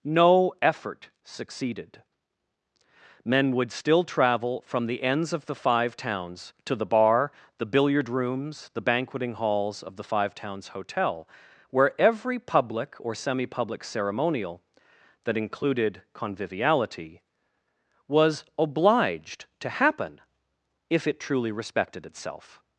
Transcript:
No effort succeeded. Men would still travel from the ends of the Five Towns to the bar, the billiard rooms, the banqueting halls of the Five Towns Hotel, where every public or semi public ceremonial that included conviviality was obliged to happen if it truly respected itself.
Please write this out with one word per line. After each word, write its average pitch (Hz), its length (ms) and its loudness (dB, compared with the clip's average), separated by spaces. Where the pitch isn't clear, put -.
No 175 580 6
effort - 480 0
succeeded. - 760 -10
Men 131 320 2
would 120 160 0
still 165 340 2
travel 123 580 0
from 120 240 -2
the 117 160 -4
ends 147 320 0
of 156 100 -8
the 147 100 -10
Five 120 400 0
Towns 92 600 -8
to 139 100 -2
the 107 120 -2
bar, 110 460 4
the 117 80 -4
billiard 139 420 2
rooms, 131 640 -6
the 117 80 -6
banqueting 123 540 -2
halls 104 480 -2
of 95 140 -14
the 104 80 -12
Five 101 300 -2
Towns 98 340 -12
Hotel, 95 600 -6
where 131 300 4
every 233 400 2
public 117 580 -2
or 113 160 -4
semi 127 320 -2
public 113 380 -6
ceremonial 104 800 -4
that 110 120 -2
included 110 640 -2
conviviality 101 1040 -4
was 156 380 2
obliged 156 840 2
to - 80 -8
happen 113 540 0
if 165 180 0
it 151 140 -2
truly 120 320 -2
respected 104 540 -4
itself. - 560 -14